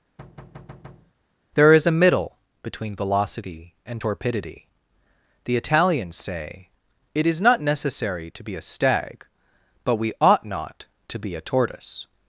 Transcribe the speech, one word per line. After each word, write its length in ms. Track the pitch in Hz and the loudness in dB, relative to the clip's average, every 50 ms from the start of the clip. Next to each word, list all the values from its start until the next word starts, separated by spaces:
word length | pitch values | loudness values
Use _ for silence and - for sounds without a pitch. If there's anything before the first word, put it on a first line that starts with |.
| _ _ _ - - - - - - - - - - - - - - - - - _ _ _ _ _ _ _ _ _ _ _ | _ _ _ -20 -20 -20 -20 -20 -20 -20 -20 -20 -20 -18 -20 -20 -20 -20 -20 -20 _ _ _ _ _ _ _ _ _ _ _
There 180 | 151 147 151 160 | 6 8 8 8
is 120 | 156 156 | 8 6
a 60 | 170 | 4
middle 460 | 160 165 175 185 147 104 82 - _ _ _ _ _ _ - | 4 6 4 4 4 2 -2 -4 _ _ _ _ _ _ -12
between 320 | 113 - - 113 107 101 | -12 -10 -8 -8 -8 -4
velocity 800 | 92 104 98 98 101 101 - - - 98 95 85 80 82 87 _ _ _ | -4 -2 2 2 2 2 0 -4 -6 -6 -10 -12 -12 -16 -20 _ _ _
and 160 | - 120 113 | -10 -10 -4
torpidity; 680 | - 113 101 - - 123 117 107 82 80 - - _ _ _ _ _ _ _ _ _ _ _ _ _ _ _ _ _ | -4 -4 -4 -2 -4 -2 -2 -2 -6 -8 -14 -16 _ _ _ _ _ _ _ _ _ _ _ _ _ _ _ _ _
the 100 | - 123 | -2 -2
Italians 600 | 120 - - 156 156 175 185 170 127 95 87 85 | -2 0 2 2 4 4 2 0 -2 -4 -6 -6
say, 520 | - - - 90 82 76 80 - 92 95 _ _ _ _ _ _ _ _ _ _ | -6 -6 -6 -6 -8 -8 -10 -12 -16 -20 _ _ _ _ _ _ _ _ _ _
it 100 | 151 156 | 0 0
is 160 | 165 165 160 | 0 0 2
not 180 | 190 233 247 220 | 2 2 2 2
necessary 680 | 151 147 151 - - 139 - - 123 104 92 85 82 82 | 0 -2 -2 0 -2 -2 -2 -2 -2 -4 -4 -6 -8 -12
to 120 | _ - 107 | _ -12 -10
be 100 | 107 95 | -8 -8
a 80 | 82 | -6
stag, 640 | - - - - 139 135 117 87 - - - _ - _ _ _ _ _ _ _ _ _ _ _ _ | -4 -4 -2 2 2 2 2 0 -2 -6 -14 _ -20 _ _ _ _ _ _ _ _ _ _ _ _
but 120 | - 120 | -2 0
we 180 | 107 113 113 - _ | 0 0 -4 0 _
ought 240 | 151 175 208 - - | 4 6 6 4 0
not 400 | 107 98 82 78 - - _ - _ _ _ _ | -8 -6 -6 -8 -10 -14 _ -20 _ _ _ _
to 100 | - - | -12 -10
be 160 | 107 - 98 87 | -8 -6 -6 -8
a 80 | 80 | -6
tortoise. 640 | - - - 131 123 - - - - - - - - _ _ _ _ | -6 -2 0 0 0 0 -4 -12 -12 -14 -14 -14 -16 _ _ _ _